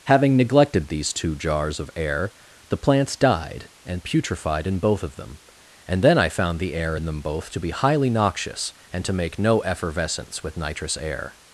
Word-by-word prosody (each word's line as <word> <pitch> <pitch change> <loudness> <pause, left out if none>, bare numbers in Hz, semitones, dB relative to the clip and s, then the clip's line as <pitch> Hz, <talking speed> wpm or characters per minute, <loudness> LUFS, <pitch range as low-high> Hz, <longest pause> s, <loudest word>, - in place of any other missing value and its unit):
Having 135 0 +6
neglected 130 - +5
these 75 -1 -2
two 80 -3 -2
jars 75 0 -2
of - - -8
air, 75 -3 -2 0.4
the - - -1
plants 140 -1 +3
died 105 - +1 0.2
and 90 -1 -7
putrefied 85 - -1
in 95 0 -1
both 105 +1 +1
of 80 -7 -7
them; - - -15 0.5
and 95 +1 -1
then - - +8
I - - +5
found 85 -1 -2
the 95 +1 -4
air 80 -1 -2
in 80 0 -4
them 80 -2 -5
both 75 +2 -6
to - - -5
be 85 - -4
highly 135 +2 +3
noxious, 105 -5 0 0.2
and 90 +1 -4
to 100 - -2
make 85 -2 -3
no 110 +2 +4
effervescence 90 -3 -3
with - - -9
nitrous - - -4
air. 80 +1 -7
90 Hz, 190 wpm, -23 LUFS, 80-115 Hz, 0.5 s, then